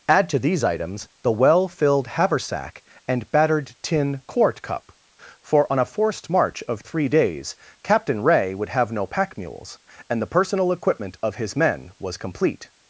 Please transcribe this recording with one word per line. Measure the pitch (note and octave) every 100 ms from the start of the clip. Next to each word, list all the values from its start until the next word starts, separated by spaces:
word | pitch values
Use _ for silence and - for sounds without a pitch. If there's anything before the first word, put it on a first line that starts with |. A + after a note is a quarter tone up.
| -
Add | E3 F3
to | C3+
these | C3 F3+
items | A2 E2+ E2 G2+ - _
the | B2
well | G#2+ C3 E3+ F#3
filled | - C#3+ C#3 B2+
haversack | - F3+ C#3+ - D#2 C2 - _ - -
and | B2+ G#2
battered | D3+ D#3 D#3 C#3 -
tin | - D#3 C#3+ C3+ -
quart | A#3+ G3 -
cup, | - F2 - _ _ _ - -
(for | - D3+ D3
on | C3+
a |
forced | B2 - G#3+ - -
march | F3 G#2 -
of | - A2+
three | - E3 C#3
days | G#2+ A2 D2+ C#2+ - - -
Captain | - G#3+ - A2
Ray | B2+ D#3 F#2+ F#2+
would | G#2
have | B2+ A2
no | A2 G2
pack | - F#3+ -
mules,) | E2+ G1+ - - _ - -
and | A#2
the | G#2+
personal | E3+ F#3+ F#3+ F3+
equipment | F3 - - G2 -
of | A2 G#2+
his | G#2+
men | C#3 D#3 D2+ D2 -
was | F#2+ F2
complete. | F#2+ - F#3 - - _